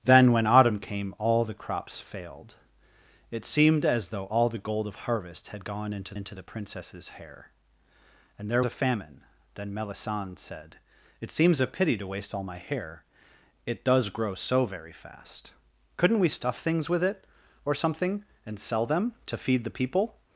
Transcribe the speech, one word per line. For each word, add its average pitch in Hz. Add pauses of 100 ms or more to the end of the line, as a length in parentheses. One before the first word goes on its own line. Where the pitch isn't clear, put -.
Then 127
when 113
autumn 117
came 101
all 113
the 110
crops -
failed; 82 (760)
it 113
seemed 156
as 120
though 98
all 117
the 110
gold 107
of 98
harvest 90
had 101
gone 104
into 98
into 95
the 92
Princess's 95
hair. 78 (920)
And 104
there 123
a 117
famine. 92 (320)
Then 101
Melisande 101
said, 80 (440)
"It 113
seems 160
a 127
pity 160
to 98
waste 98
all 98
my 90
hair; 90 (640)
it 117
does 127
grow 107
so 127
very 85
fast. - (420)
Couldn't 202
we 165
stuff -
things 165
with 175
it, 196 (420)
or 143
something, 185 (220)
and 107
sell 113
them, 180 (140)
to -
feed 127
the 113
people?" 180 (220)